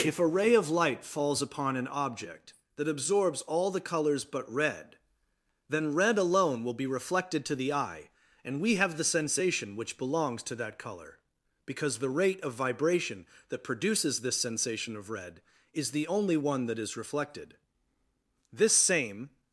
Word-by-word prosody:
If 155 -1 0
a 175 - +4
ray 195 +8 +5
of 205 -9 +3
light 165 -7 +2
falls 145 -1 -1
upon 140 -1 -3
an 125 0 -3
object 135 -6 -6 0.2
that 145 +1 -4
absorbs 160 +2 +1
all 170 +5 0
the 190 -2 -3
colors 150 -5 0
but 135 -5 -8
red, 150 +4 -2 0.7
then 155 0 -1
red 200 +7 +4
alone 180 - +3
will 120 0 -3
be 135 +3 -4
reflected 155 +4 -2
to 150 - -2
the 130 +1 -2
eye 145 -1 -4 0.3
and 135 +3 -6
we 220 +5 +3
have 190 -5 +2
the 165 - -2
sensation 160 - +1
which 115 +1 -8
belongs 130 -3 -2
to - - -7
that - - -8
color, - - -13 0.5
because 135 -3 -3
the 135 0 -2
rate 190 +8 +1
of 140 - -5
vibration 130 - -1 0.2
that - - -8
produces 190 - +1
this 125 0 0
sensation 115 -2 -1
of 105 0 -13
red 90 -5 -10 0.3
is 150 -4 -2
the 150 +2 -2
only 190 -2 +1
one 140 -4 -1
that 115 -1 -4
is 105 -2 -5
reflected. 145 +6 -7 1.0
This 220 0 +6
same 130 - +4
145 Hz, 170 wpm, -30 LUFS, 125-170 Hz, 1.0 s, This